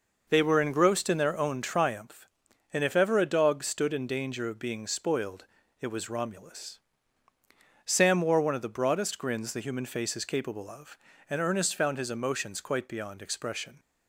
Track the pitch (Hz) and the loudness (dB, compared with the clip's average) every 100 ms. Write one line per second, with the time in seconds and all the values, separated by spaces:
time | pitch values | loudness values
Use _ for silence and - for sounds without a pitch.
0 | _ _ _ 156 156 156 147 139 180 202 | _ _ _ 4 6 4 4 4 4 4
1 | - 165 147 165 147 131 120 175 156 104 | 0 2 0 0 -2 -2 -2 0 0 -2
2 | 110 - - _ _ _ _ 151 143 175 | -12 -20 -20 _ _ _ _ -2 2 4
3 | 190 220 170 165 151 143 - - 147 147 | 4 4 2 4 4 2 -6 -2 -2 0
4 | 127 131 135 123 117 110 123 110 107 - | -2 -4 -4 -4 -6 -4 -6 -6 -6 -4
5 | 170 147 101 95 - _ _ _ 127 110 | 0 0 -2 -8 -20 _ _ _ -6 -6
6 | 98 117 117 98 - - - - _ _ | -6 -4 -4 -8 -18 -16 -16 -18 _ _
7 | _ _ _ _ _ _ _ _ - - | _ _ _ _ _ _ _ _ -4 4
8 | 185 185 165 165 151 135 113 107 127 165 | 6 6 4 4 4 0 -4 0 0 2
9 | 202 - 135 113 117 123 131 127 127 120 | -2 -6 -4 -4 -4 -6 -6 -6 -6 -4
10 | 117 113 - 139 127 107 98 120 151 - | -4 -6 -4 -4 -4 -10 -12 -16 -18 -20
11 | _ - _ 143 170 190 175 - 147 135 | _ -20 _ -2 0 0 0 2 0 2
12 | 123 117 127 135 110 98 - 131 123 113 | -4 -2 -2 -2 -4 -8 -4 -4 -2 -8
13 | 104 98 101 - 120 110 - 131 _ _ | -8 -12 -10 -6 -6 -6 -10 -16 _ _